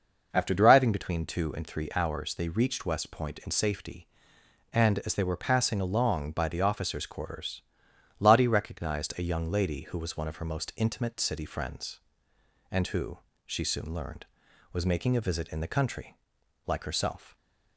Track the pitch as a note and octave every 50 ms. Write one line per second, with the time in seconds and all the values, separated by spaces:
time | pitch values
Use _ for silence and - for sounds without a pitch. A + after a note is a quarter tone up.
0 | _ _ _ _ _ _ - F#2 - - F#2 F2 G#2 A2+ C3 C#3 C3 A#2 G2 F#2+
1 | - - F2+ E2 D#2+ - - F#2 E2 D2+ - - D#2+ - - D#2+ D#2 - - F2+
2 | F2 D#2+ D2+ D2 D2+ - - - F2 E2+ E2 G#2+ B2 B2+ - - - F2+ D#2+ D#2
3 | - - - - E2 D2 C#2+ - - F2+ - - - G#2+ G2+ - - - - -
4 | - _ _ _ _ _ - - _ _ _ _ _ _ - A#2 A#2 A2 G2+ G2
5 | - G#2+ - - F#2+ F2+ F2+ - - - B2+ B2+ A#2+ - A2 G2 F#2+ F2+ F#2+ A2+
6 | B2+ A#2 F#2 D#2 C#2+ D2 D#2 E2 D#2+ D#2 - E2+ F#2 G2+ G#2 - F#2+ - - D2+
7 | - - - - D2+ - - D#2 - - - - _ _ _ _ _ _ _ _
8 | _ _ _ - G2+ G#2+ A2 - B2+ A#2+ A2+ G#2 - - F#2 - F2 D#2+ D2+ D2
9 | D2+ - - - F2+ E2+ E2+ E2 E2 E2 F#2 G#2 G2+ E2 D2 C2+ C#2+ - - E2+
10 | D#2+ D#2 - - D2+ D#2 D2+ - E2 D#2+ D#2+ D#2 - - - - A2+ A2 - -
11 | A#2+ A#2 - - - - F2 D#2 D#2 - - - C#2 B1+ D2 - - - - -
12 | _ _ _ _ _ _ _ _ _ _ _ _ _ _ - F#2 F2+ - - F2+
13 | C2 A1 E2 - _ _ _ _ _ - - - E2 - - - - D#2 E2+ E2+
14 | C#2 B1 - - - _ _ _ _ _ - - - _ - F2+ E2+ F#2 F2+ F2
15 | - B2 B2+ A#2+ G#2+ F#2 E2 E2+ D#2+ - - D#2+ D#2+ - - C#3 C3+ A#2+ - -
16 | - - - _ _ _ _ _ _ _ _ _ _ - D#2 D2 - F2 - -
17 | - F2 - - - - - _ _ _ _ _ _ _ _